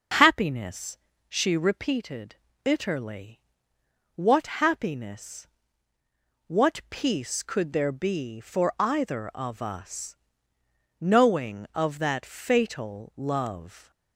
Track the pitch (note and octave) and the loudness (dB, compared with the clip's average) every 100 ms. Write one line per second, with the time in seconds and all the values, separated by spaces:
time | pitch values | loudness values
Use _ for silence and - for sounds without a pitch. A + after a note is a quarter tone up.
0 | _ - D#4 D#4 F3 B2 F#2+ - - - | _ 8 8 8 -4 -4 -8 -10 -14 -16
1 | _ _ _ - G3 E3 F3 G3+ - C4 | _ _ _ -2 0 2 0 0 -4 -4
2 | - B2+ G#2+ - _ _ C4+ D4 - D3 | -4 -12 -12 -18 _ _ 0 0 0 -4
3 | A2 G#2 G2+ A2+ _ _ _ _ _ _ | -6 -10 -14 -20 _ _ _ _ _ _
4 | _ - F3+ D4 - - G#3+ - G3 C3+ | _ -2 4 4 2 0 2 2 -4 -6
5 | G#2+ G2+ - - - _ _ _ _ _ | -8 -12 -14 -18 -20 _ _ _ _ _
6 | _ _ _ _ _ E3+ C#4+ - _ - | _ _ _ _ _ 4 4 2 _ -2
7 | C#4 F3 A#2+ - - G#3 D#3+ D3+ C#3+ C3+ | 0 0 -4 -8 -4 -2 0 0 0 -2
8 | F#3+ F3+ B2 A2+ - F#3+ F3 - G#3 D4+ | -4 -2 -6 -10 -6 0 0 2 0 0
9 | C4+ A#2+ G#2+ - B2+ A2+ A2 F#2+ F#2 - | -2 -4 -6 -6 -8 -4 -6 -6 -10 -12
10 | - _ _ _ _ _ _ _ _ _ | -14 _ _ _ _ _ _ _ _ _
11 | E3+ A3+ B3 E3+ A#2+ G2+ G#2+ - D#3+ D3 | 4 6 6 4 -4 -10 -8 -2 -2 0
12 | D3+ C3+ - - - A#3+ A3+ - A2 G2+ | -2 -2 -6 -14 2 2 2 -6 -10 -10
13 | A2 - C#3 C#3 A#2+ F#2 E2+ - - _ | -14 -8 -2 0 0 -6 -12 -20 -20 _
14 | _ | _